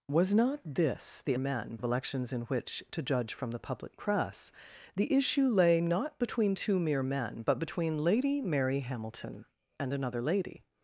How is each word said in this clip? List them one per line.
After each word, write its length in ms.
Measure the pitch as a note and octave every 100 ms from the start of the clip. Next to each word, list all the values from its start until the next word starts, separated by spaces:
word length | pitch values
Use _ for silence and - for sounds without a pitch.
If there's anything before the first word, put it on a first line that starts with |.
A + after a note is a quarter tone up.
| -
Was 240 | D3 F#3
not 260 | G#3 B3 C#4+
this 560 | D#3+ C3+ D#3 - - -
the 140 | - C3
men 380 | C3+ B2+ - A2+
of 80 |
elections 480 | A#2+ B2 - C3 B2
in 100 | B2
which, 420 | A#2 B2+ - - -
to 100 | -
judge 320 | C3+ C3 A2+
from 180 | - A#2
the 80 | A#2
public 360 | - B2+ - -
press, 560 | - G#3 G2 - - - - - - -
the 180 | G#3
issue 340 | C4+ C4 - C4+
lay 320 | G#3 E3+ E3+
not 380 | E3+ F3 D4 _
between 380 | A#3+ - G3+ G3
two 240 | - F#3+
mere 240 | D#3+ C#3
men, 380 | C3 C3+ A2+ A#2
but 160 | A2+ C#3
between 380 | D#3+ - E3 D#3
Lady 440 | D#3 A3 C#4 C#4+
Mary 380 | A#3 C#3+ C3 C3+
Hamilton 680 | B2 B2 A2 - A#2+ A#2 - _ _ _
and 160 | C3
another 280 | C3+ C3 A#2+
lady. 420 | B2+ G3 - - _ _